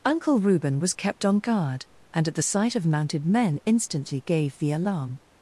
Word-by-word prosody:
Uncle 295 0 +2
Reuben 170 -9 +2
was 180 +3 +1
kept 200 +1 -4
on 200 +1 +4
guard, 170 - -2 0.3
and 165 -1 +1
at 165 - -2
the 155 - -2
sight 210 - +1
of 175 - -1
mounted 150 0 0
men 200 -6 +2
instantly 160 - 0
gave 150 -1 -1
the 150 - 0
alarm. 150 -5 -3
170 Hz, 190 wpm, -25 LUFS, 150-205 Hz, 0.3 s, on